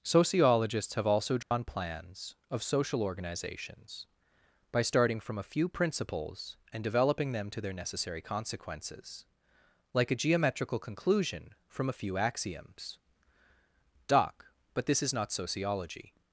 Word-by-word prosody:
Sociologists 125 - +5
have 110 - -1
also 105 +5 +3
drawn 120 0 -1
plans 90 -2 -8
of - - -3
social 140 -4 +1
organizations, 90 -3 -7 0.6
by 120 - +3
starting 120 -1 +4
from 110 0 -8
a 100 - -4
few 160 - 0
principles 175 -3 -3 0.2
and 110 0 -6
developing 130 +5 +3
them 105 -4 -4
to 110 +2 -7
their 100 -2 -5
necessary 90 -1 -4
consequences, - - -7 0.7
like 125 -1 +3
a 130 - +3
geometrical 150 -3 +2
conclusion 175 - 0
from 135 - -3
a 130 - -1
few 100 -6 -5
axioms; 115 +4 -3 1.1
doc - - +4 0.3
but - - -2
this 145 -1 +4
is 140 -2 +2
not 105 -4 -2
sociology. 95 -1 -3
115 Hz, 130 wpm, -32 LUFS, 100-135 Hz, 1.1 s, Sociologists